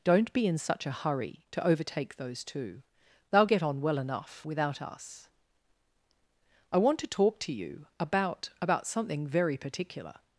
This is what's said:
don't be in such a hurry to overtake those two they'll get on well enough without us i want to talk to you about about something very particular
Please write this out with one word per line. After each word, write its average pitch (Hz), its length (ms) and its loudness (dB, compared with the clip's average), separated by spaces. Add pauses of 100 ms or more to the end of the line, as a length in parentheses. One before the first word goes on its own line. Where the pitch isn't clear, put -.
don't 190 300 6
be 233 140 2
in 165 100 2
such - 300 -2
a 139 100 -4
hurry 135 540 -4
to - 120 -4
overtake 156 520 0
those 123 280 -10
two 120 380 -8 (480)
they'll 202 160 8
get 202 180 4
on 139 200 0
well 151 160 2
enough 131 500 -6
without 147 340 -2
us - 520 -14 (1400)
i 180 60 4
want 277 200 4
to - 80 -6
talk 208 340 2
to 156 120 -6
you 95 340 -8 (140)
about 185 480 -2 (120)
about 175 280 0
something 151 360 -4
very 151 320 0
particular 135 640 -10 (200)